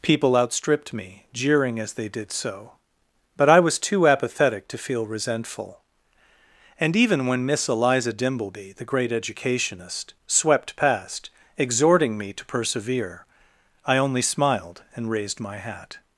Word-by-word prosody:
People 145 -6 +3
outstripped 125 +5 0
me, 95 -3 -12
jeering 130 -2 +1
as 110 0 -7
they 110 -2 -7
did 105 0 -10
so, - - -7 0.6
but 145 +1 +5
I 165 +3 +11
was 165 -3 +3
too 190 -6 +2
apathetic 140 -2 +2
to - - -9
feel 120 -4 -4
resentful, 115 +1 -7 1.0
and 160 +2 +1
even 190 - +3
when 125 0 -1
Miss 150 +2 0
Eliza 120 +1 +2
Dimbleby, 105 -5 -6
the 120 - -12
great 125 -1 -1
educationist, 115 -5 -4
swept - - +3
past, - - -1 0.3
exhorting 145 0 +3
me 100 -1 -9
to - - -12
persevere, 120 -5 -4 0.6
I 130 - +3
only 130 -2 +1
smiled 120 - 0
and 115 -1 -7
raised 105 -1 -4
my 105 -2 -9
hat. 95 - -12
120 Hz, 140 wpm, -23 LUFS, 110-140 Hz, 1.0 s, I